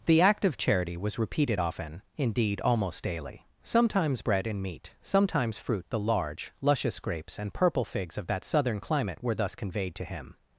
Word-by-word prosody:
The 165 0 +7
act 200 +2 +6
of 165 - +2
charity 90 -3 +1
was 105 +4 -4
repeated 115 - +1
often, 85 0 -3
indeed 115 -7 0
almost 105 -7 +1
daily. 80 -6 -6 0.2
Sometimes 195 - +3
bread 100 -2 +1
and 105 -3 -3
meat, 95 -4 -8
sometimes 170 - +2
fruit 100 -7 -3
the 115 - -1
large 100 -8 -1
luscious 145 -1 +2
grapes 80 +3 -5
and 105 -1 -5
purple 155 -9 +2
figs 90 -5 -5
of 100 -5 -5
that 95 - -2
southern 125 -9 +2
climate 135 +3 -2
were 120 -3 0
thus 100 - -1
conveyed 95 -4 -4
to - - -6
him. - - -10
105 Hz, 180 wpm, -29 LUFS, 95-140 Hz, 0.2 s, The